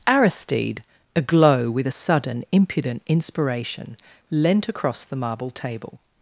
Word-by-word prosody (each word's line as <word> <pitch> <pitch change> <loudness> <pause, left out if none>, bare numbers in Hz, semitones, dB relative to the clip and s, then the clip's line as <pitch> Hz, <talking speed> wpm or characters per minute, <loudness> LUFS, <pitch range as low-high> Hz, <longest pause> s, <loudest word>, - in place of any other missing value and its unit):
Aristide, 250 -7 +2 0.3
aglow 155 -7 +5
with 130 +3 -2
a 135 - -1
sudden 130 -5 -1
impudent 155 -10 +1
inspiration, 135 -7 -2 0.3
leant 175 +8 +2
across 145 - -3
the 135 - -10
marble 120 0 -5
table. 125 -2 -9
145 Hz, 115 wpm, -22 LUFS, 125-165 Hz, 0.3 s, aglow